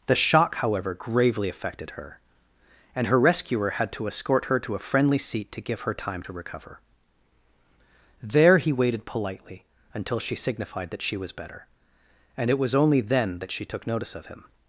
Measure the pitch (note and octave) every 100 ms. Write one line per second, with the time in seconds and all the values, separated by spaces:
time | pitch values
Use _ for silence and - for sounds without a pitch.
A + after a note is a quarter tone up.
0 | - C3 - D#3 E3 - A#2 G2+ F#2+ F2
1 | - A#2 B2 G#2+ G2 - F#2 - D#2+ -
2 | D2 - _ _ _ _ _ _ _ C3
3 | A2+ B2+ C#3+ F3 - A#2 G2+ - A2 -
4 | G#2+ - - C3 - B2+ - G2 - C3+
5 | C#3+ C#3 - A2+ G2+ - G#2+ A2 - G#2
6 | - F2+ - F2+ - E2 - - _ _
7 | _ _ _ _ _ _ _ _ _ _
8 | _ _ G#2+ C#3+ E3+ F#3 D#3+ B2+ B2 A2+
9 | - A#2 G2 F#2+ - F#2 _ _ _ A2
10 | G2 A#2 - G#2+ - A2 G2+ - F2+ -
11 | - G2+ F2+ - D#2 - - _ _ _
12 | _ _ _ - A#2+ C3+ C3 C3+ D3+ C#3+
13 | G#2 B2+ G#2 F2+ F2+ - G2+ G#2 - A2+
14 | - D#2+ - - - _